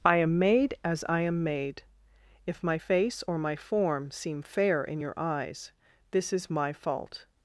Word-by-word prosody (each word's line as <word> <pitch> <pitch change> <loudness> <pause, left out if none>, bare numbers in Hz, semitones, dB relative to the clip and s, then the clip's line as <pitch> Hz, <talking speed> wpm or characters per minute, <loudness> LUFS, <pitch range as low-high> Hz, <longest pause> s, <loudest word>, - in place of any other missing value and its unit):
I 175 0 +9
am 165 0 +4
made 235 +9 +5
as 165 -2 -1
I 170 +1 +2
am 170 0 +1
made; 140 -3 -3 0.6
if 175 0 -6
my 165 -2 +2
face 190 +8 +1
or 175 -3 -1
my 155 -1 -1
form 150 -8 0
seem 150 -1 -6
fair 185 -3 +2
in 155 +2 -6
your 145 -1 -5
eyes, 150 -5 -4 0.4
this 185 -1 +1
is 185 -2 -1
my 145 -3 0
fault. 145 - -6
165 Hz, 175 wpm, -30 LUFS, 150-180 Hz, 0.6 s, I